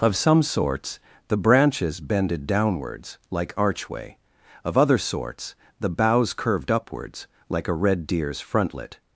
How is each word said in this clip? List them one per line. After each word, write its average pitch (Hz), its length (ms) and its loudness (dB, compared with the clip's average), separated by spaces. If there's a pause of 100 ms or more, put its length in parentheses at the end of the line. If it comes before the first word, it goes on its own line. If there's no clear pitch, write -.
Of 110 140 2
some 160 260 6
sorts 71 580 -2 (280)
the 107 100 0
branches 110 640 4
bended 85 460 -2
downwards, 80 720 -2 (100)
like 87 260 -4
archway; 92 640 -4 (480)
of 85 100 -2
other 135 220 6
sorts - 580 -6 (240)
the 101 120 -2
boughs 113 420 2
curved 95 380 -2
upwards, 60 560 -6 (220)
like 82 180 -2
a 90 60 -2
red 87 340 0
deer's 76 340 -2
frontlet. 78 580 -4 (160)